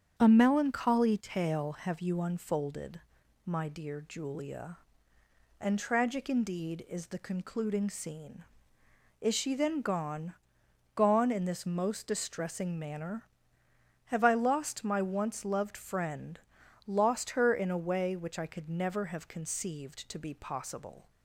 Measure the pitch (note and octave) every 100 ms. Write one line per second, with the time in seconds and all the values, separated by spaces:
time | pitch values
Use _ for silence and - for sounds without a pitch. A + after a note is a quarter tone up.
0 | _ _ A3+ A3 B3 C#4+ C#4+ - - A#3
1 | A#3 G#3+ - F#3+ E3 D#3 D3+ D3+ F#3 E3
2 | F3 F3 F3 F3 - D3+ C#3+ D3 C#3 E3
3 | - _ _ _ - E3+ D#3 D3+ D3+ D3
4 | D3+ E3+ C#3+ C#3 C#3 C3 C#3 F3 _ _
5 | _ _ _ _ _ _ G3+ G3+ - A#3
6 | A#3+ C4+ - B3+ G#3 F3+ D#3+ E3 - F3+
7 | E3 F#3 - F#3 - A#3 G#3+ G3+ G3+ -
8 | E3 D#3 D3+ - - - _ _ _ _
9 | _ _ A3 A3 C4+ C4 D4+ D#4+ A3+ F3+
10 | D3+ D3+ E3 - _ _ _ _ _ -
11 | G#3 G#3+ B3 G#3+ F3+ F3 F3+ F3 F#3+ G#3+
12 | - G#3 - - D#3+ - F3+ E3 D3+ D3
13 | E3 A3+ - _ _ _ _ _ _ _
14 | _ A#3 A#3 A#3 A#3+ D4 D4 - G#3 G3+
15 | F#3+ G3 A3 - G3 G3 G#3 - - F#3+
16 | E3+ C#3 C#3 E3 _ _ - - - G3+
17 | A3 B3 - - A#3+ - F#3 F3+ E3+ F#3
18 | F#3 F#3 E3+ - D#3+ - D#3 E3+ F#3 G3+
19 | F#3 E3 - F3 D#3+ - F#3+ D3+ C3+ -
20 | - D#3+ D#3 C#3 - C3+ - B2+ F#2+ -
21 | - _